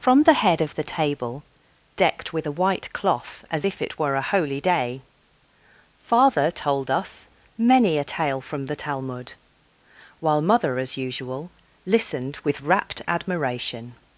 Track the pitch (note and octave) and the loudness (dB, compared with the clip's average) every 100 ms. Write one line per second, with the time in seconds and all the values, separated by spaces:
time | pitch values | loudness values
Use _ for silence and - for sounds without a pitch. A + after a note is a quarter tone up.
0 | - C4 D#4 C#4 G#3 E3 D#3 - D3 - | 6 6 8 6 4 2 0 -2 -6 -2
1 | D3+ D3 A#2+ C3+ - _ _ _ _ - | -2 -2 -6 -8 -14 _ _ _ _ 0
2 | F3+ - - D#3+ D3+ D3 F#3 F#3+ - - | 0 0 -8 -6 -6 -2 0 0 -6 -2
3 | G3 B2 - - - D#3+ F#3+ - - - | 0 0 -4 -18 -6 -2 -2 -4 -8 -2
4 | D3 C3+ C3 G3+ D3 C#3 F#3 E3+ B2 C3 | 0 0 0 0 0 -2 0 0 -2 -6
5 | _ _ _ _ _ _ _ _ _ _ | _ _ _ _ _ _ _ _ _ _
6 | - A#3 C4+ - C#3+ - D3 C#3 C3 C#3+ | 0 4 4 4 0 0 -2 -2 0 -2
7 | G3+ - - _ _ - A#3 B3+ G#3+ D3+ | -2 -8 -10 _ _ 0 4 6 4 2
8 | C#3 - D3+ C3+ - C#3+ C3+ D3 D3+ C#3 | -2 -2 -2 -2 -4 -8 -4 -6 -4 -4
9 | C3 B2 B2 - _ _ _ _ _ - | -6 -8 -12 -18 _ _ _ _ _ -20
10 | - _ D#3+ D3+ E3 A#3 D3+ B2+ C3 - | -20 _ 2 2 4 2 2 -2 -4 -4
11 | C3 B2 B2+ C3 F3 _ _ _ - G#3+ | -6 -6 -8 -8 -10 _ _ _ 0 0
12 | - C#3 B2+ D3 D3+ C#3+ C#3 G3 - - | 0 -4 -6 -2 -2 -2 2 0 0 -8
13 | - E3+ - F3+ C3+ B2 - A#2 A#2+ B2 | -4 -4 -2 -2 -2 -4 -6 -8 -12 -18
14 | _ | _